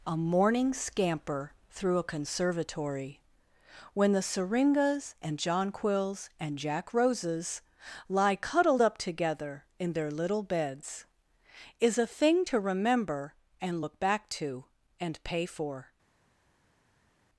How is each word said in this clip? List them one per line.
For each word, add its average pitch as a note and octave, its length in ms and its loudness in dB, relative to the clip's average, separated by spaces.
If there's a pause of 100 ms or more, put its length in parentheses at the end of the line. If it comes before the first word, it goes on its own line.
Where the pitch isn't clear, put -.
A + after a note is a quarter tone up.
A E3 100 -2
morning G3+ 560 4
scamper D#3 800 -2 (160)
through F3+ 300 0
a E3+ 40 -2
conservatory D3 1160 -4 (720)
when G3+ 200 4
the F#3+ 100 2
syringas C#4 960 0
and D3+ 160 -4
Jonquils G3 880 -2 (120)
and D3+ 180 -4
Jack D3+ 340 -4
roses G3 720 0 (480)
lie G3 260 4
cuddled D4+ 460 2
up A3 160 4
together D#3 680 -6 (120)
in F3 140 -2
their D#3 180 -2
little F3 320 -2
beds, D#3 640 -4 (760)
is A#3 160 4
a A#3 100 2
thing E4+ 380 4
to B3 160 2
remember F#3+ 760 0 (260)
and E3+ 220 -2
look D3+ 220 -6
back G3+ 300 0
to C3 340 -6 (340)
and E3 240 -6
pay F3 240 -4
for. C#3+ 460 -8 (1500)